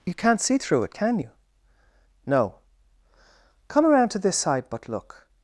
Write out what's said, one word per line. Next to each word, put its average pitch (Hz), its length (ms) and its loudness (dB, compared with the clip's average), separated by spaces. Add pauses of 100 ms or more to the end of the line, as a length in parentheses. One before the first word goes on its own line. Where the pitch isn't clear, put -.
"You 180 80 -6
can't 226 280 2
see 262 160 0
through 139 280 0
it, - 100 -8
can 226 280 -4
you?" 123 120 -6 (960)
"No." 123 300 0 (1120)
"Come 302 160 2
around 269 240 4
to 208 100 -6
this 190 180 0
side 131 320 -2
but 113 200 -12
look." - 380 -10 (160)